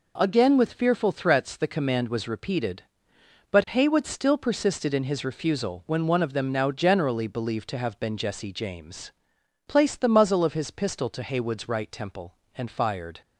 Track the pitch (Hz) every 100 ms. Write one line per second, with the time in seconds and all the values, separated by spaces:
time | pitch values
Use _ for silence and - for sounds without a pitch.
0 | _ - 190 226 262 277 240 - 247 240
1 | 208 - 175 139 - - 156 160 139 127
2 | 120 117 117 110 - 180 110 90 _ _
3 | _ _ _ _ _ 202 - 240 294 302
4 | - - 269 285 247 - 202 - 151 139
5 | 131 143 131 - 165 143 110 90 - 160
6 | 160 175 156 135 135 131 135 139 175 196
7 | 143 117 110 117 113 110 - 127 123 107
8 | 113 107 107 - 101 92 107 87 78 90
9 | - _ _ _ _ _ - 294 294 -
10 | 247 220 208 190 165 160 143 - 196 -
11 | 117 - 113 131 117 110 - 113 107 -
12 | 101 95 87 _ _ - 120 - 117 98
13 | 85 87 _